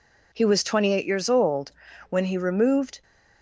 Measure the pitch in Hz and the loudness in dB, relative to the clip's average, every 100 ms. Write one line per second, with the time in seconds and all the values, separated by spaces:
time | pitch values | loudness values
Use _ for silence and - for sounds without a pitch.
0 | _ _ _ - 226 196 - 214 202 196 | _ _ _ -2 0 2 0 0 0 0
1 | - 196 185 254 185 143 143 _ - - | -2 -4 0 2 2 -2 -6 _ -20 -20
2 | - 185 185 185 180 185 247 277 269 - | -4 -2 -2 -2 -2 2 2 2 -2 -10
3 | _ _ _ _ | _ _ _ _